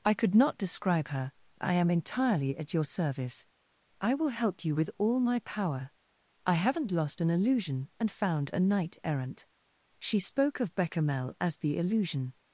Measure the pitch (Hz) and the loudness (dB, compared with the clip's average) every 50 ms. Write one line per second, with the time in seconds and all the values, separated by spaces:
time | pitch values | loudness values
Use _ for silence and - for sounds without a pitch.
0 | _ 214 214 - 233 185 185 220 269 - - - 202 175 - - - 190 175 160 | _ 2 2 2 2 6 6 6 6 6 2 -2 -4 -4 -4 -2 0 0 0 0
1 | 147 - 139 135 131 135 _ _ - - _ _ - - 180 180 175 170 175 170 | 0 -2 -4 -4 -4 -6 _ _ -20 -20 _ _ -2 0 2 2 4 4 2 2
2 | - - - 240 262 254 208 151 139 135 135 - 156 - - 160 151 - - - | 0 -2 -2 0 2 2 2 2 0 -2 -2 -4 -6 -2 -2 -2 0 0 -2 -2
3 | 170 143 131 131 127 123 - - - _ _ _ _ _ _ _ _ _ _ _ | -2 -2 -2 -4 -4 -6 -6 -8 -10 _ _ _ _ _ _ _ _ _ _ _
4 | - 220 269 277 320 294 233 226 240 208 - - - 160 147 151 165 160 - - | -2 -2 0 0 0 -2 -2 0 -2 -2 -2 -2 -4 -2 0 0 0 -2 -2 -2
5 | 208 220 240 262 247 240 247 240 _ - - 214 202 165 139 131 135 - _ _ | 0 0 2 2 2 0 0 -2 _ -6 -6 -2 -2 -2 -2 -4 -6 -8 _ _
6 | _ _ _ _ _ _ _ _ _ - 175 165 180 240 277 339 294 196 180 170 | _ _ _ _ _ _ _ _ _ 0 2 2 2 2 0 0 -2 0 0 0
7 | 156 143 - - 170 165 170 175 196 247 269 240 185 - 135 131 139 - _ _ | 0 -2 -2 0 0 2 2 2 2 2 2 0 0 -2 -4 -4 -6 -8 _ _
8 | 220 214 - - 214 185 165 147 143 - - - 185 196 202 202 165 170 - - | -4 -4 -2 -2 -2 0 0 0 -2 -2 0 2 2 2 2 2 0 -2 -6 -6
9 | - 165 151 135 127 127 - - - _ _ _ _ _ _ _ _ _ _ _ | -4 -2 -2 -2 -2 -6 -8 -12 -16 _ _ _ _ _ _ _ _ _ _ _
10 | - - - 202 - - - 277 277 294 - - 208 170 _ - 180 165 - 170 | -4 0 0 0 0 0 0 0 0 0 0 -2 -4 -4 _ -2 -2 0 0 0
11 | 156 147 139 131 127 - - _ - 175 156 - - 147 143 - 170 180 220 220 | 0 2 0 0 -2 -4 -4 _ -4 -4 -4 -2 -2 -2 0 0 0 0 0 0
12 | 196 165 - 135 127 127 - _ _ _ | 0 0 -2 -4 -4 -6 -8 _ _ _